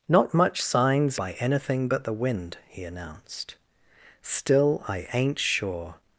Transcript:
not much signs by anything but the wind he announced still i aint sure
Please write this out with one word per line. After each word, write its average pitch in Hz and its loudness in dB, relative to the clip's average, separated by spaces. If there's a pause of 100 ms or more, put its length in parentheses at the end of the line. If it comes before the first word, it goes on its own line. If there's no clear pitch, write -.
not 180 6
much 175 2
signs 135 2
by 92 -6
anything 131 -2
but 135 -2
the 113 -4
wind 107 -4 (120)
he 92 -12
announced 85 -12 (680)
still 143 2
i 95 -4
aint 135 0
sure 85 -4 (240)